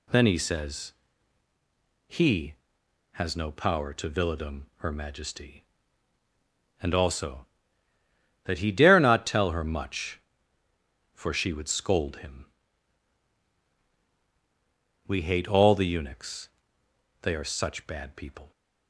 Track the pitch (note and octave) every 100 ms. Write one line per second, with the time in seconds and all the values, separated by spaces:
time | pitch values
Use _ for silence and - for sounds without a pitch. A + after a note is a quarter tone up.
0 | _ B2 A#2 E2+ - E2 D2 D2+ - _
1 | _ _ _ _ _ _ _ _ _ _
2 | _ - E3 F#2 D2 - _ _ _ _
3 | _ - E2+ E2 D#2 - G2+ D#2+ D2 C#2+
4 | E2 D#2+ E2+ D2+ D2 C#2 C#2 _ E2+ D2
5 | D2 D2 D2+ - - - _ _ _ _
6 | _ _ _ _ _ _ _ _ - F2+
7 | F2+ - D2 C2 - _ _ _ _ _
8 | _ _ _ _ - F2 G#2 F#2 D#3+ F#3+
9 | C3+ A2+ - A2 F#2+ E2 D#2 D#2+ C#2 -
10 | - - _ _ _ _ _ _ _ _
11 | _ _ E2+ D#2 - D2+ D2+ - - F#2
12 | C#2+ - C#2 C2+ - _ _ _ _ _
13 | _ _ _ _ _ _ _ _ _ _
14 | _ _ _ _ _ _ _ _ _ _
15 | - G2 D#2+ F2+ F2 G2 G#2 F#2+ F#2 E2+
16 | C#2 - - - - _ _ _ _ _
17 | _ _ F#2+ D#2+ D2 - D#2+ - - D#2
18 | C#2 - C#2+ - C#2+ _ _ _